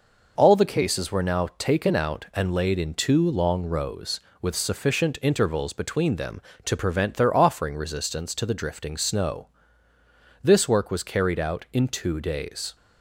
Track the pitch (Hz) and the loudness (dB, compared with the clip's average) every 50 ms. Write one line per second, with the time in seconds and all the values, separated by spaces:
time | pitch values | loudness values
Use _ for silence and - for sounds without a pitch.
0 | _ _ _ _ _ _ _ - 131 180 202 196 196 - - 160 131 - - - | _ _ _ _ _ _ _ 6 8 8 8 6 4 2 2 -2 0 0 -2 -4
1 | 87 - 101 95 90 92 90 90 90 87 _ _ - - 143 160 - 196 175 95 | -4 -2 -2 0 0 2 2 0 0 -2 _ _ 0 0 0 2 2 0 0 2
2 | 78 78 76 - - - - 98 95 90 87 90 90 95 95 90 82 78 76 - | 0 -2 -4 -8 -10 -8 -4 -2 -2 0 0 0 2 2 0 0 -2 -4 -4 -4
3 | - - 135 156 170 175 143 90 87 87 90 90 87 82 82 76 71 65 50 - | 0 2 4 4 4 2 2 2 2 2 2 0 -2 -2 -2 -2 -2 -4 -8 -10
4 | - - - - _ _ _ _ - 90 - - - - 101 - - 139 131 - | -8 -10 -10 -10 _ _ _ _ -6 -4 -4 -2 -4 -4 -6 -2 -2 -2 0 2
5 | 165 160 139 - - 139 147 - 113 85 80 76 69 71 - - 90 - - 151 | 0 -2 -2 -2 0 0 2 2 0 0 0 -4 -4 -6 -6 -8 -8 -4 -2 0
6 | 170 165 107 73 69 62 53 50 _ - - _ _ - - - - 95 85 95 | 0 0 0 -2 -4 -8 -8 -12 _ -20 -20 _ _ -4 -2 0 -2 0 2 2
7 | 95 104 - - 120 120 - 135 165 165 - - - 73 71 76 78 80 78 73 | 0 0 2 2 2 2 6 4 4 4 4 0 -6 -6 -4 -6 -6 -6 -6 -6
8 | - - - 78 85 - - - 117 104 110 - 80 73 - - - 85 78 - | -6 -6 -6 -6 -6 -6 -6 -6 -4 -4 -4 -4 -4 -8 -8 -8 -10 -8 -6 -4
9 | - - - 104 92 78 - - - _ _ _ _ _ _ _ _ _ _ _ | -4 -2 0 0 0 -2 -4 -6 -12 _ _ _ _ _ _ _ _ _ _ _
10 | _ _ _ _ _ - _ _ - 143 196 202 - - 113 104 98 - 95 87 | _ _ _ _ _ -20 _ _ 6 6 6 6 6 2 2 2 2 0 -4 -4
11 | - - - 98 95 92 87 82 80 78 85 - - _ - 127 127 127 - - | -4 -2 0 0 2 2 0 0 -2 -2 -4 -6 -8 _ 0 0 0 0 -2 -4
12 | - 90 80 78 76 87 76 71 69 - - - - - - _ _ _ _ _ | -2 -2 -2 -2 -4 -4 -4 -4 -6 -8 -10 -10 -10 -10 -12 _ _ _ _ _